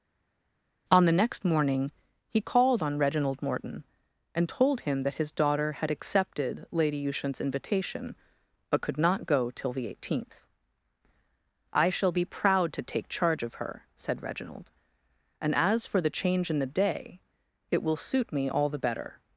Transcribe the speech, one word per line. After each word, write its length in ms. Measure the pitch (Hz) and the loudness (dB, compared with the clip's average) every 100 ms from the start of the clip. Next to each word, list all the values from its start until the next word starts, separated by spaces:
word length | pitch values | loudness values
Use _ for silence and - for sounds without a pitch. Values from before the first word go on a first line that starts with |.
| _ _ _ _ _ _ _ _ _ | _ _ _ _ _ _ _ _ _
On 140 | 185 | 6
the 80 | 175 | 8
next 320 | 165 240 - | 4 2 0
morning 480 | 175 156 143 135 139 _ _ _ _ | 2 2 2 0 -2 _ _ _ _
he 100 | 220 | -4
called 420 | - 247 254 233 | 2 4 4 2
on 160 | 151 147 | 0 2
Reginald 440 | 143 151 139 135 | 2 2 0 -2
Morton 420 | 139 127 - - - _ _ _ _ | -4 -4 -6 -10 -14 _ _ _ _
and 140 | - 170 | -2 -2
told 340 | - 269 269 | 2 2 2
him 220 | - 135 | -2 -2
that 120 | 135 - | -2 -2
his 160 | 151 | -4
daughter 420 | - 147 147 151 | 0 0 2 -2
had 160 | 147 151 | -4 -4
accepted 760 | 151 - 196 190 - 127 147 147 | -4 0 0 0 -4 -4 -4 -4
Lady 340 | 165 156 147 143 | 0 0 0 -4
Ushant's 360 | 139 139 139 | -4 -6 -4
invitation, 720 | 139 135 - 196 - - 151 - _ _ _ _ _ | -4 -4 -2 -2 -2 -8 -10 -12 _ _ _ _ _
but 120 | 147 | -2
could 160 | - 143 | 0 0
not 280 | 165 185 - | 2 0 0
go 240 | 143 123 | 0 0
till 240 | - 131 | -4 -4
the 120 | 131 113 | -4 -6
eighteenth. 600 | - - 139 - - _ _ _ _ _ _ _ _ _ _ _ _ _ | -8 -4 -4 -4 -18 _ _ _ _ _ _ _ _ _ _ _ _ _
"I 160 | - 175 | 2 2
shall 220 | - 190 | 2 0
be 120 | 170 | 0
proud 480 | 175 - 202 190 170 | -2 2 2 4 2
to 100 | - | -2
take 280 | 123 117 - | -4 -4 -4
charge 340 | - 170 156 | 0 0 2
of 120 | 117 - | -4 -6
her," 300 | - - _ - | -8 -8 _ -10
said 240 | - - | -6 -4
Reginald. 480 | - - - - - _ _ _ _ _ _ _ | -4 -8 -10 -12 -14 _ _ _ _ _ _ _
"And 120 | 156 | -2
as 320 | 135 170 226 - | 0 2 0 0
for 140 | 196 | -2
the 100 | 156 | 0
change 400 | - 185 180 175 | -2 0 0 0
in 100 | 151 | -2
the 120 | 135 | 0
day 480 | 165 196 - - - _ _ _ _ _ | 0 0 -2 -10 -18 _ _ _ _ _
it 140 | 170 | -2
will 140 | 160 156 | 0 -2
suit 340 | - 262 233 | 0 -2 0
me 160 | 143 135 | -2 0
all 220 | 143 147 | 0 0
the 120 | 143 | 0
better." 380 | 123 117 - - _ | -2 -2 -8 -12 _